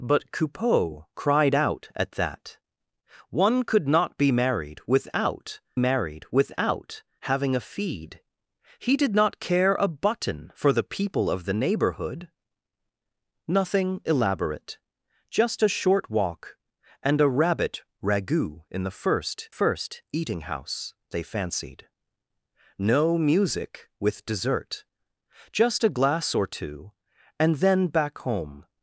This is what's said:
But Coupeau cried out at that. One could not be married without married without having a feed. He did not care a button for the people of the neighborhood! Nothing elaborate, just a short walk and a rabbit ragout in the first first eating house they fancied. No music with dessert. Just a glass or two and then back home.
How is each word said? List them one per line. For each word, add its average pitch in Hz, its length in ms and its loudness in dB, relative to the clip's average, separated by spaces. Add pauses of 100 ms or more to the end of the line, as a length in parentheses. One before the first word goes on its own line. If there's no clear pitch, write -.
But 131 300 0
Coupeau 131 800 0
cried 143 400 2
out 139 420 0
at - 180 -2
that. 78 440 -6 (720)
One 226 340 2
could 190 240 2
not 160 300 2
be 139 140 4
married 120 560 0
without - 760 -2 (160)
married 123 540 0
without - 720 -2 (180)
having 131 340 0
a 120 40 0
feed. 123 600 -8 (580)
He 262 180 2
did 254 160 0
not 208 280 2
care 185 340 2
a 196 140 0
button 104 680 -4
for 143 160 2
the 117 140 2
people - 440 -2
of 87 160 -2
the 95 80 -2
neighborhood! 110 760 -2 (1160)
Nothing 185 580 0
elaborate, 98 760 0 (500)
just - 340 0
a 214 60 4
short 196 400 2
walk 98 480 -2 (460)
and 147 180 2
a 147 80 6
rabbit 131 540 0 (180)
ragout 98 720 0
in 92 140 -2
the 95 120 -6
first - 560 -4
first - 600 -2
eating 110 300 -4
house - 520 -10 (180)
they 85 100 -4
fancied. 85 640 -8 (880)
No 143 420 2
music 151 680 0 (120)
with - 260 0
dessert. 110 580 -4 (680)
Just 233 320 2
a 214 60 4
glass 139 440 0
or 101 140 2
two 78 420 -10 (480)
and 160 180 4
then 185 300 2
back 147 320 -2
home. 76 460 -4 (180)